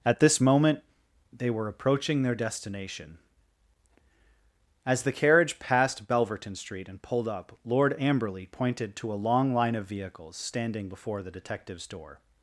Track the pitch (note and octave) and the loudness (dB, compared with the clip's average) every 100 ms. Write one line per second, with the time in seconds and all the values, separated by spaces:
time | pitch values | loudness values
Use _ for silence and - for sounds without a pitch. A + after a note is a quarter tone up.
0 | A#2+ A#2+ D3+ - C3 C#3 D#3 C#3+ _ _ | 2 6 6 6 4 6 4 2 _ _
1 | _ _ _ A2+ B2 A2 G#2+ G#2 C3 C#3 | _ _ _ -6 -4 -2 -6 -2 0 0
2 | - D3 B2+ A#2 A2+ - G#2+ G2+ F#2+ - | 0 0 0 -2 -4 -6 -10 -10 -10 -12
3 | D#2 E2 _ _ _ _ _ _ _ _ | -14 -20 _ _ _ _ _ _ _ _
4 | _ _ _ _ _ _ _ _ C3 B2+ | _ _ _ _ _ _ _ _ 0 2
5 | C#3 - D3 E3 D#3 - - B2+ C3 - | 0 2 6 6 4 -4 2 4 4 0
6 | G#2 A#2+ A2 G#2 G#2+ F#2+ - F#2+ F2+ F#2+ | -2 0 0 -4 -10 -12 -10 -12 -12 -16
7 | - B2 A2 G2 F2 - A2+ B2+ C#3 C#3 | -4 -2 -2 -8 -12 -16 0 4 4 2
8 | C#3 C#3 A2 F#2+ F#2+ - B2 B2 A2 - | 2 2 0 -6 -14 -2 -2 -2 -6 -6
9 | A2+ G#2 A2 B2 C3+ A#2+ A#2 A2+ G2 G2+ | -6 -4 2 2 4 2 2 0 -4 -8
10 | F#2+ - D#2+ - - B2 A#2 G#2+ F#2+ F#2+ | -8 -12 -16 -12 -8 -4 -4 -6 -8 -10
11 | A2+ G#2 F#2 F#2 - G#2 - F2 - F#2 | -6 -6 -8 -14 -10 -10 -10 -14 -12 -14
12 | D2 C#2+ _ _ | -14 -20 _ _